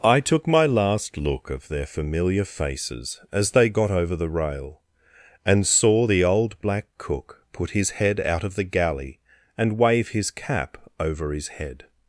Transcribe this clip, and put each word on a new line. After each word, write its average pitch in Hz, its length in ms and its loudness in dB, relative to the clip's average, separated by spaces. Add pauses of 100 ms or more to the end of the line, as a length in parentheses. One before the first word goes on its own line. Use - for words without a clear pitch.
I 120 160 6
took 156 280 0
my 160 180 4
last 104 500 0
look 73 360 -4
of 67 160 -8
their 71 180 -4
familiar 85 580 -2
faces 65 760 -8 (120)
as 101 200 0
they 117 180 6
got 104 220 0
over 87 240 0
the 82 140 -4
rail, 76 520 -6 (640)
and 101 220 4
saw 113 400 4
the 95 180 4
old 107 380 0
black 104 260 -4 (100)
cook - 540 -8
put - 200 -6
his 101 200 0
head 104 280 0
out 110 260 -2
of 92 100 -6
the 101 80 -2
galley, 78 560 -2 (380)
and 110 200 0
wave 117 320 4
his 107 220 -2
cap - 460 -6 (240)
over 78 320 -2
his 76 160 -6
head. 67 340 -12 (240)